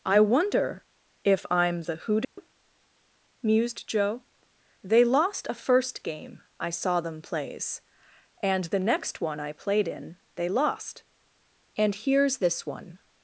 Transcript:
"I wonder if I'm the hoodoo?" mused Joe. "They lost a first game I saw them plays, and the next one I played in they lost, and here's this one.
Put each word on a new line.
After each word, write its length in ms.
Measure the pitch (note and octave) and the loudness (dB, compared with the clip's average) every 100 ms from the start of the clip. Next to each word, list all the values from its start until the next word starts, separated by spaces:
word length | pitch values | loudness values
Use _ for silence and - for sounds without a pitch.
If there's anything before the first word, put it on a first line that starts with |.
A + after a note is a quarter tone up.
"I 140 | - G#3 | 4 4
wonder 640 | G#3 B3+ G4+ A#3+ - F3+ _ _ _ _ | 6 4 2 0 0 -4 _ _ _ _
if 220 | G3+ F#3+ - | 2 2 2
I'm 320 | F3 F3 F3 | 0 2 0
the 140 | E3 D#3+ | -6 -6
hoodoo?" 440 | - G#3+ - - _ _ _ _ _ _ _ _ _ _ | 0 0 -2 -10 _ _ _ _ _ _ _ _ _ _
mused 440 | A3 A3 A#3 - - | 2 2 2 -6 -4
Joe. 360 | G#3+ G3+ A#3+ _ _ _ _ _ _ | 0 0 -2 _ _ _ _ _ _
"They 200 | F#3 A3+ | 2 4
lost 440 | A#3+ C4 F#4 - - | 6 4 2 -2 -8
a 40 | |
first 500 | A#3+ - B3+ B3 - | -6 2 2 2 -8
game 380 | - D#3 E3 D3+ _ _ | -8 -8 -12 -16 _ _
I 100 | F3 | -6
saw 320 | - F#3+ F3 | -2 0 0
them 200 | E3 D#3 | -2 -10
plays, 600 | - D#3+ C3+ - - - _ _ - - _ _ | -6 -4 -4 -8 -8 -10 _ _ -20 -20 _ _
and 240 | G3 F#3+ F3 | 0 0 0
the 140 | G3 | 0
next 400 | F#3+ E4 - - | 0 0 -4 -6
one 200 | D#3+ D3+ | -4 -4
I 120 | D3 | -8
played 360 | D3+ - G#3+ F3+ | -6 0 0 0
in 300 | - D#3 F3 _ - | -4 -12 -16 _ -6
they 120 | F3 | -2
lost, 560 | G3+ D4 - - - _ _ _ _ _ _ _ - | 0 0 -2 -10 -16 _ _ _ _ _ _ _ -2
and 180 | G#3+ | 0
here's 440 | G3 - C#4 C#4 - | 0 0 2 2 2
this 280 | C4 - - | 0 0 -8
one. 340 | C#3 - E3 _ _ | -10 -12 -18 _ _